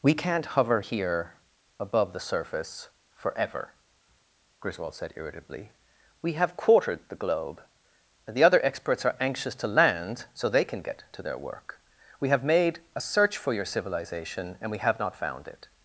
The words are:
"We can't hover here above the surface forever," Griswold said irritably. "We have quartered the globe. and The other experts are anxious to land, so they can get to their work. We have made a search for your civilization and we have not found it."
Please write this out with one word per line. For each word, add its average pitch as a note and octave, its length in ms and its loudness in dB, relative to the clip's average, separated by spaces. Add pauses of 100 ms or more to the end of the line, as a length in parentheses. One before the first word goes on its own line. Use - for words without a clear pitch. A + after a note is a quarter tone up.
"We D3+ 120 6
can't E3+ 320 -2
hover A#2 340 4
here F2+ 560 -2 (420)
above G2+ 360 0
the F#2+ 80 -8
surface - 680 -6 (240)
forever," - 600 -4 (880)
Griswold E2 340 -6
said - 220 -8
irritably. D#2 560 -12 (480)
"We E3 120 -2
have E3+ 220 -2
quartered G3 540 4
the - 80 -12
globe. D#2+ 440 -2 (640)
and A2 80 -12
The B2+ 100 6
other F3+ 200 8
experts C3 420 -2
are B2 140 2
anxious C3 360 -2
to - 120 -4
land, G#2+ 680 2
so - 140 -4
they B2 160 2
can G#2 180 -6
get - 320 -10
to - 100 -12
their C2+ 140 -6
work. - 440 -12 (380)
We C3+ 100 0
have C3 140 4
made E3 400 2 (120)
a B2+ 60 -4
search G#3 380 2
for - 160 0
your G2+ 100 0
civilization F2+ 960 -6
and A2 100 -6
we G#2+ 100 -4
have A#2 200 2
not G2+ 160 -4
found C#2 320 -8
it." - 220 -18 (160)